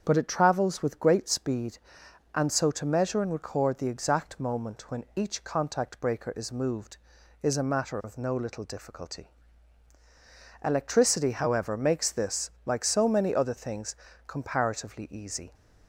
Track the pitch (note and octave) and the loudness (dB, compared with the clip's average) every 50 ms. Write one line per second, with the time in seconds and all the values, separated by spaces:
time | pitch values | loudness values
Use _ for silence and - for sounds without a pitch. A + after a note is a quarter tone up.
0 | _ - D3+ D#3 C#3+ - - - F3+ F3+ F3+ F#3 G3 F#3+ E3+ - - C#3+ - _ | _ 4 4 4 2 0 4 6 6 6 6 6 2 0 0 0 -2 -2 -2 _
1 | - D#3+ E3 - - - - - _ C#3 C3 A#2+ A#2 A#2 - - _ - - - | 6 6 6 6 2 -2 -4 -2 _ -2 -2 -2 -2 -6 -8 -12 _ -20 -20 -20
2 | - - - - _ _ - D3+ D3+ D3 - - E3+ D3+ C#3+ - D3 D3 D3+ E3 | -20 -20 -20 -20 _ _ -2 0 0 2 2 2 2 2 0 0 -2 2 2 2
3 | F#3+ - - G#3+ G3+ F#3 E3 D3+ - - - C#3+ C#3 C3+ C3 - C3+ B2+ A#2+ A#2+ | 2 2 0 -2 -2 -2 -4 -6 -6 -4 0 2 2 2 0 0 -2 -4 -4 -2
4 | - - C#3+ D#3+ - - - - C3+ B2 A#2+ A#2 A#2 A2+ G#2 - - - B2 A#2+ | 0 2 2 2 0 -6 -10 -6 -4 -2 -2 -2 -4 -6 -10 -10 -10 -8 -8 -8
5 | - _ - F#3+ G#3 G3+ - - _ - - D#3+ D3+ D3 - C#3 B2 - - _ | -8 _ -4 -4 -4 -2 -4 -10 _ -4 -2 -2 -2 0 -2 -4 -4 -4 -6 _
6 | - B2 A#2 - - - - - A2+ - B2 B2 C3 C3 A#2+ A2 G#2 - - - | -2 -2 -2 -2 -4 -8 -8 -8 -8 -6 -4 -2 -2 -2 -2 -4 -6 -12 -20 -20
7 | _ - - - - - - _ - D3+ C3+ C#3+ C3 C3+ C#3+ C3+ B2+ - C3 G#2+ | _ -20 -20 -20 -20 -20 -14 _ -2 0 0 2 0 2 0 0 -2 -2 -6 -8
8 | - G#2 - B2+ B2 B2+ C3 B2+ A#2+ A2+ - - G#2+ - G2+ F#2 - - - - | -8 -8 -10 -4 -2 -2 -2 -2 -2 -4 -6 -8 -10 -8 -10 -12 -12 -16 -12 -12
9 | F2 E2+ - - - - _ - - - - - - _ - _ - _ - _ | -12 -12 -12 -14 -16 -20 _ -20 -20 -20 -20 -20 -20 _ -20 _ -20 _ -20 _
10 | - - - - - - - - - - - - - D3+ D3 C3+ - - - A3+ | -20 -20 -20 -20 -20 -20 -20 -20 -20 -20 -20 -4 -2 0 0 0 0 4 4 6
11 | B3 - - E3+ C#3+ C3 A#2 - C#3+ A#2+ A#2+ A#2 G#2 - G#2+ A2+ B2+ D3+ E3 D#3+ | 6 6 4 2 2 0 0 0 0 2 2 0 0 -2 -4 0 2 2 2 2
12 | - - - B2 G#2+ F#2+ - - - - - - - C3 B2 A#2+ - - - G#3 | 0 -2 0 -2 -2 -2 -2 -4 -6 -8 -10 -10 -4 -2 -2 0 0 0 2 4
13 | A3 A#3 A3 G#3 G3 F#3 - - C3+ B2+ A#2+ - - B2+ A2 G#2+ G#2+ - - - | 4 4 4 4 2 4 2 2 2 0 -2 -6 -6 -8 -6 -6 -8 -10 -12 -12
14 | - - - - _ - - C#3+ C3 - - C3+ A#2+ A2+ G#2+ - - G#2 - - | -18 -20 -20 -20 _ -8 -8 -8 -8 -2 0 2 2 2 0 -4 -10 -10 -10 -12
15 | G#2+ - - A2 G#2 G2 - - F2 - - _ _ _ - - - | -10 -10 -10 -12 -10 -8 -10 -10 -10 -12 -18 _ _ _ -20 -20 -20